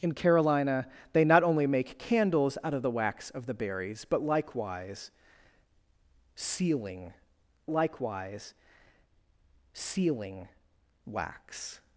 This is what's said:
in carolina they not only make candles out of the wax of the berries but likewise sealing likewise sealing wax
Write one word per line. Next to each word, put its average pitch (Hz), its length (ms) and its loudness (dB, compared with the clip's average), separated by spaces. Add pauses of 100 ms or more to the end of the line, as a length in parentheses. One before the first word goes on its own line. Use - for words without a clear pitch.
in 170 120 0
carolina 143 720 4 (260)
they 160 100 6
not 165 200 8
only 156 240 2
make 131 320 0
candles 170 640 2
out 156 100 -2
of 135 80 -2
the 123 100 0
wax 110 380 -2
of 127 160 -10
the 123 80 -6
berries 101 520 -6
but 151 160 0
likewise 104 920 -4 (1200)
sealing 101 800 -4 (540)
likewise 110 880 -4 (1200)
sealing 104 760 -4 (580)
wax - 760 -10 (160)